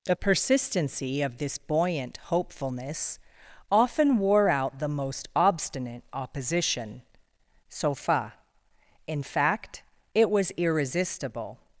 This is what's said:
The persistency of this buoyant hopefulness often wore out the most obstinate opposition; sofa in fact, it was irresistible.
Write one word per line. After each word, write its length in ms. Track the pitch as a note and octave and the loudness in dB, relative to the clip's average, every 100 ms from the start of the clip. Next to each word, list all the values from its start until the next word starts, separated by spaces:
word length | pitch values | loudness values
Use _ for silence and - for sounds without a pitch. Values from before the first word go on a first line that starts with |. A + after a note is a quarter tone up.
The 100 | - | -2
persistency 1040 | F3+ G#3 F#3 - C4+ - F#3+ D3 - C3 C#3 | 0 2 0 4 2 2 -2 -2 -4 -4 -2
of 160 | C#3 A#2+ | -2 -2
this 200 | C#3+ - | -6 -6
buoyant 600 | - D3+ F3+ D#3+ B2 - | -2 0 0 -2 -6 -10
hopefulness 920 | - F3+ F3 - C3+ B2+ C3+ E3 - - - _ - - - | -2 -2 -2 -6 -6 -6 -8 -8 -8 -10 -18 _ -20 -20 2
often 460 | G#3 A#3+ - D4 A#3 | 4 4 4 4 4
wore 320 | G3 G#3 G3+ | 6 6 6
out 300 | C#3+ C3+ C3+ | 2 0 -2
the 80 | D3 | -4
most 420 | D3 C3+ - - | -2 -4 -6 -4
obstinate 680 | D3 F#3 F3 - C3+ B2 A#2+ - | 4 4 2 -6 -6 -6 -8 -10
opposition; 920 | C3+ C3 C#3+ B2+ F3 - - A2 A#2+ - _ _ _ _ _ _ | -8 -8 -6 -2 0 0 -4 -6 -12 -18 _ _ _ _ _ _
sofa 640 | - D#3 C#3 - C#3+ A2+ - _ _ _ _ _ _ - | -2 -2 -2 0 0 0 -14 _ _ _ _ _ _ -6
in 160 | D3 | -6
fact, 600 | C3+ D#3 D3 G#3 - - _ _ _ | -4 2 2 0 -6 -20 _ _ _
it 160 | G#3+ A3 | 2 4
was 220 | G3+ F#3+ - | 2 0 0
irresistible. 1000 | E3+ D#3 C3+ E3 F3+ - C3 A#2 G#2 A#2+ _ _ | 0 2 0 -2 -4 -6 -8 -8 -10 -12 _ _